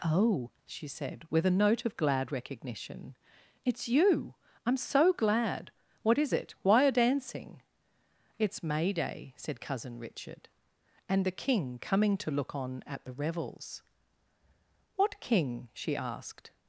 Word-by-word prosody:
"Oh!" 170 - +2
she 150 - -9
said, 145 +3 -7
with 160 +2 +2
a 185 - +5
note 210 +5 +4
of 230 - -2
glad 140 -3 +1
recognition. 125 -3 -8 0.5
"It's 240 -1 -1
you! 320 +11 +4 0.3
I'm 255 +2 +3
so 295 +7 +5
glad! 225 -5 0 0.3
What 230 +3 +4
is 295 -2 +2
it? - - -1
Why 225 +8 +7
are 275 - +6
dancing?" 255 +2 0 0.8
"It's 215 -5 -1
May 160 +5 0
day," 155 -5 -4
said 150 - -7
Cousin 125 -3 -6
Richard, 115 -1 -11 0.6
"and 195 0 +3
the 185 - +1
King 180 - -1
coming 200 - +3
to 160 -6 -4
look 140 0 -3
on 130 -1 -5
at 140 -1 -8
the 130 - -10
revels." 160 +6 -5 1.1
"What 395 +1 +2
king?" 130 - 0
she - - -3
asked. - - -7
185 Hz, 145 wpm, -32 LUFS, -, 1.1 s, Why